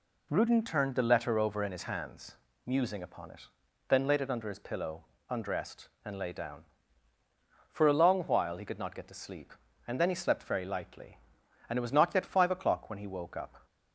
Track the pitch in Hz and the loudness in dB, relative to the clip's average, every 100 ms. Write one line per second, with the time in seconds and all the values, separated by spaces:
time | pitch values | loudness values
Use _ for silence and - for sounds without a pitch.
0 | _ _ _ 151 226 233 226 160 139 131 | _ _ _ 2 4 4 2 0 2 0
1 | 117 120 - 110 107 104 101 92 - 92 | 4 4 4 2 0 0 -4 -4 -6 -6
2 | 71 - - - _ _ - 131 117 101 | -8 -12 -20 -20 _ _ -4 -2 -2 -4
3 | 85 - 82 87 - _ _ _ _ 131 | -8 -12 -14 -16 -20 _ _ _ _ 2
4 | 135 147 135 120 107 95 - 101 82 80 | 4 0 0 -4 -4 -8 -6 -4 -4 -6
5 | _ _ _ 120 104 90 80 - - _ | _ _ _ -6 -2 -4 -4 -14 -20 _
6 | 107 98 90 87 80 73 82 _ _ _ | -10 -6 -6 -6 -8 -10 -20 _ _ _
7 | _ _ _ _ _ _ _ - 151 147 | _ _ _ _ _ _ _ 4 4 6
8 | 175 190 160 113 85 87 104 104 92 - | 4 4 2 2 2 -4 -6 -6 -6 -6
9 | - - - 90 71 - _ _ - 127 | -14 -16 -12 -12 -12 -20 _ _ -8 -2
10 | 180 180 - 113 - 98 92 95 90 - | 0 0 0 -2 0 -4 -2 -6 -6 -16
11 | - - _ _ _ _ - 120 120 143 | -18 -18 _ _ _ _ -6 -4 2 4
12 | 170 190 - 190 175 180 113 90 - 101 | 6 2 0 2 2 2 2 0 -2 -8
13 | 104 92 87 80 71 - _ _ _ | -6 -6 -6 -8 -10 -14 _ _ _